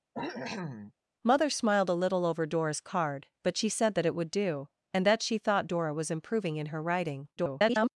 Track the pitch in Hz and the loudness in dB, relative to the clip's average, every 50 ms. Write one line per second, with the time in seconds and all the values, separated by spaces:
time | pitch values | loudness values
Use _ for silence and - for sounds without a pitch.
0 | _ _ _ - - 330 - - 254 - - 208 175 151 123 107 104 104 _ _ | _ _ _ -8 -8 -6 -8 -8 -8 -6 -6 -6 -6 -8 -8 -10 -12 -16 _ _
1 | _ _ _ _ _ 226 254 285 320 277 - - - 214 202 202 190 180 180 170 | _ _ _ _ _ 4 4 4 4 0 0 0 2 2 4 4 4 2 2 2
2 | 180 185 190 180 175 170 160 165 165 151 170 165 160 156 151 - _ - - 185 | 2 2 2 2 2 0 0 0 -2 0 0 0 0 0 -2 -4 _ -4 -2 -2
3 | 165 147 139 139 - _ _ _ _ 185 175 - - 214 - - 233 220 196 175 | 0 0 -4 -6 -12 _ _ _ _ -2 -2 0 -2 -2 0 2 0 2 2 2
4 | 165 165 - 170 170 160 - 196 208 185 151 139 139 - _ _ _ _ - 190 | 0 2 0 0 -4 -2 -2 -2 0 0 -2 -4 -8 -12 _ _ _ _ -2 2
5 | 185 202 214 220 - - 226 214 _ 226 202 196 - 165 175 170 165 156 147 156 | 4 4 4 2 0 -2 -2 0 _ 2 2 2 0 0 -2 0 0 0 -2 -2
6 | 160 - 170 160 - - 226 220 196 165 151 156 151 151 160 156 156 170 175 185 | -2 -2 -4 -6 -4 -4 -4 -2 -2 -2 -4 -4 -6 -6 -6 -4 -2 -2 0 0
7 | 180 160 139 135 143 - _ - 175 147 135 147 208 226 247 214 220 - _ | -2 -4 -6 -8 -10 -14 _ -4 -2 -2 0 0 0 2 4 2 2 2 _